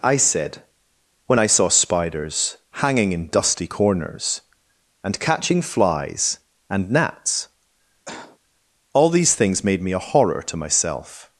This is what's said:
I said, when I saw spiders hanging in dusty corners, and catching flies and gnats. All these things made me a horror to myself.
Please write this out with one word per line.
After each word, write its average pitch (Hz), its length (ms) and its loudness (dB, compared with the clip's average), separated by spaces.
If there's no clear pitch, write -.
I 131 140 2
said, - 460 -2
when 127 120 4
I 110 80 4
saw 98 220 2
spiders 80 880 -2
hanging 123 380 0
in 85 160 -4
dusty - 400 0
corners, - 720 -2
and 98 160 -4
catching 175 420 0
flies - 800 0
and 98 200 0
gnats. - 600 -2
All 156 160 6
these 170 240 2
things 95 300 0
made 95 180 2
me 92 100 -2
a 92 60 -2
horror 90 460 2
to - 120 -8
myself. - 680 -4